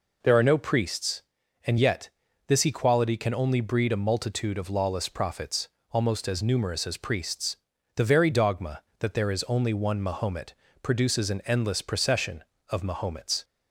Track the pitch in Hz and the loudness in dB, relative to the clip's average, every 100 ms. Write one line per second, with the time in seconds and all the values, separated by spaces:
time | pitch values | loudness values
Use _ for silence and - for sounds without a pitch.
0 | _ _ 135 117 123 151 - 135 87 - | _ _ 6 6 6 2 2 0 0 -4
1 | - - _ _ _ _ - 117 123 90 | -6 -8 _ _ _ _ 0 4 4 2
2 | - _ _ _ - 139 160 - 127 120 | -8 _ _ _ 0 2 2 2 2 4
3 | 117 113 117 117 131 127 107 120 120 104 | 2 0 -2 -2 0 0 0 0 2 0
4 | 101 117 113 - 110 98 92 101 95 92 | 0 0 -2 -4 -4 -4 -2 0 0 -2
5 | - - 92 - 76 - - _ _ 117 | -6 -4 -4 -4 -6 -6 -8 _ _ 0
6 | 117 110 - 92 107 127 98 82 92 82 | 0 -2 -4 -2 0 0 0 -4 -6 -8
7 | - 104 - - - - _ _ _ - | -4 -4 -4 -6 -6 -8 _ _ _ -2
8 | 110 147 170 117 107 87 80 73 _ _ | 4 6 6 4 2 0 -8 -10 _ _
9 | 110 117 104 95 - 123 117 104 104 104 | -4 -2 -2 -2 -2 0 0 0 0 -2
10 | 95 87 107 87 - _ _ _ - 120 | -4 -2 -4 -4 -10 _ _ _ -2 0
11 | 127 123 101 98 - 120 110 92 - 104 | 2 0 -2 -4 0 0 0 -4 -4 -2
12 | - 123 - 85 - _ _ 104 92 87 | 0 0 -2 -10 -16 _ _ -6 -4 -4
13 | 98 78 - - - _ _ | -6 -8 -6 -6 -6 _ _